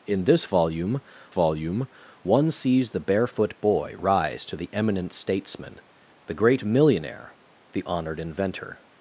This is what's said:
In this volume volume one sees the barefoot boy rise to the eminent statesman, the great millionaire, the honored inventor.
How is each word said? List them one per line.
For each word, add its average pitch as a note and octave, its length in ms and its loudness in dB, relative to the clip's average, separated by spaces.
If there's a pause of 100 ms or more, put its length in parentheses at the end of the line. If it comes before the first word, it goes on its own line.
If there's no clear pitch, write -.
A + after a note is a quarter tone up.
In G2 160 0
this D3+ 220 4
volume F2 560 0 (280)
volume E2 580 0 (340)
one C3+ 280 4
sees B2+ 400 2
the F2+ 100 -4
barefoot G#2+ 600 0
boy F2 380 0
rise F2+ 480 0
to - 100 -8
the E2+ 160 -10
eminent G2+ 400 -2
statesman, - 680 -6 (420)
the E2 100 -8
great A#2 300 2
millionaire, G#2+ 720 2 (380)
the G2 120 -4
honored D#2+ 360 -4
inventor. F2+ 680 -6 (140)